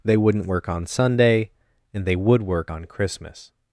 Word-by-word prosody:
They 110 -1 +3
wouldn't 105 -2 +2
work 90 -2 -3
on 85 -1 -5
Sunday, 120 -1 +2 0.4
and 100 -3 -7
they 90 -1 +1
would 110 +5 +3
work 85 -5 -4
on 80 +1 -10
Christmas. 95 0 -8
100 Hz, 175 wpm, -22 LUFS, 90-110 Hz, 0.4 s, They